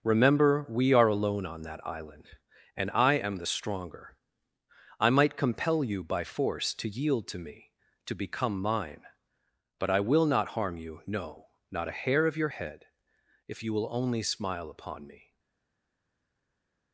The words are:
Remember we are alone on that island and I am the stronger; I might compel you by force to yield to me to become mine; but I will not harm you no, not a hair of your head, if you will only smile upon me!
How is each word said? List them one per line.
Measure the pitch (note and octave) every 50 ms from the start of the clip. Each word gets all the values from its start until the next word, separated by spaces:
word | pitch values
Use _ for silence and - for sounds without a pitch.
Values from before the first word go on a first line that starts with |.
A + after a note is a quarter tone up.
| _
Remember | A2+ A2 A2 B2 C3+ D3 C#3+ D3 C#3+ C#3+ D3 C#3+
we | - A2+ A#2 C3 C3 C3+
are | B2 A#2
alone | A2 G#2 G#2 G#2 G#2 G#2 G2+ F#2
on | E2 E2 D#2+
that | D#2+ D#2+ D#2+ - -
island | - E2 E2 D#2 D2+ C#2+ - - - - _ _ _ _ - - _ _
and | - G2 G2
I | - G#2+ B2 C3+ D3
am | C3+ G2+ G2+ G2+
the | F2+ E2+
stronger; | - - - - A2 G2+ F#2 F2+ E2+ - - - - - _ _ _ _ _ _ _ _ _ _ _ _ - - - - _
I | G#2+ A#2
might | B2+ C#3 C#3+ C#3+ -
compel | - D3+ B2 A2+ - - E3 D#3+ D#3+ C#3
you | A2+ G2+ F#2+ F2
by | E2 G2 F2 F2
force | - - - C#3 A#2 D#2+ - - - -
to | - - A2
yield | G2 A#2 D3 D3+ C#3 A#2 G2+ -
to | - F2+
me | E2+ D2 C#2+ - - _ _ _ _ _ _ _ _
to | - A2
become | F2+ G2+ F2+ - - C3 A#2 G#2 F#2+
mine; | F#2+ G#2 A2+ A2 F2 D2+ D2+ - - - _ _ _ _ _ _ _ _ _ _ _ _ _ _
but | F#2 F#2
I | F#2+ G2+
will | G2+ A2 C#3 D#3+ D#3+
not | D3+ C3+ A2 G2+ -
harm | - A#2 G#2 F#2 F2 E2
you | E2 D#2+ D#2+ - -
no, | - G2+ G#2 E2+ D2+ - - - _ _ _ _ _
not | G2 E2+ E2+ D#2
a |
hair | - - - B2+ C3 D3 E3
of | D#3+ D3
your | D#3 D#3
head, | D3 - - F#2 D2+ D2+ - - _ _ _ _ _ _ _ _ _ _ _ _
if | - A2 - A2+
you | A2+ G#2+
will | G#2+ G#2+ A#2
only | A#2 A#2+ B2+ B2+ A#2+ A2+
smile | G#2 - - - G#2 F#2+ F2+ F2 E2 D2+
upon | D2 - - E2 D#2 - D2
me! | C#2+ - - _ _ _ _ _ _ _ _ _ _ _ _ _ _ _ _ _ _ _ _ _ _ _ _ _ _ _ _ _ _ _ _ _ _